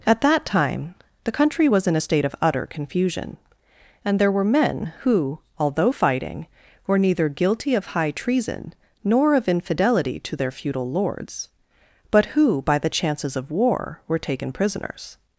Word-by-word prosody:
At 225 Hz, 0 st, +4 dB
that 300 Hz, +2 st, +4 dB
time 180 Hz, -4 st, -1 dB, 0.3 s
the 230 Hz, -, -1 dB
country 300 Hz, +4 st, +3 dB
was 195 Hz, -6 st, +3 dB
in 170 Hz, -3 st, +2 dB
a 155 Hz, -, +2 dB
state 155 Hz, -2 st, +1 dB
of 140 Hz, -, -3 dB
utter 155 Hz, -6 st, +1 dB
confusion; 170 Hz, +4 st, -4 dB, 0.7 s
and 200 Hz, 0 st, +1 dB
there 200 Hz, -1 st, +5 dB
were 195 Hz, 0 st, +1 dB
men 240 Hz, -, +1 dB
who, 160 Hz, -, +1 dB, 0.2 s
although 150 Hz, -, +2 dB
fighting, 135 Hz, -, -1 dB, 0.4 s
were 195 Hz, 0 st, +2 dB
neither 180 Hz, -5 st, +2 dB
guilty 205 Hz, -, 0 dB
of 200 Hz, -, -1 dB
high 160 Hz, -3 st, -1 dB
treason 235 Hz, -, -3 dB, 0.3 s
nor 270 Hz, +8 st, +4 dB
of 260 Hz, -7 st, +2 dB
infidelity 175 Hz, -, +1 dB
to -, -, -7 dB
their 130 Hz, -1 st, -2 dB
feudal 130 Hz, -2 st, -5 dB
lords, 190 Hz, +7 st, -4 dB, 0.6 s
but 210 Hz, 0 st, +6 dB
who 290 Hz, -, +3 dB
by 145 Hz, +1 st, +2 dB
the 160 Hz, +2 st, -1 dB
chances 150 Hz, -4 st, -2 dB
of 130 Hz, +3 st, -6 dB
war 230 Hz, +5 st, 0 dB
were 165 Hz, 0 st, 0 dB
taken 135 Hz, -4 st, -5 dB
prisoners. 195 Hz, +7 st, -5 dB
180 Hz, 165 wpm, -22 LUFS, 150-225 Hz, 0.7 s, but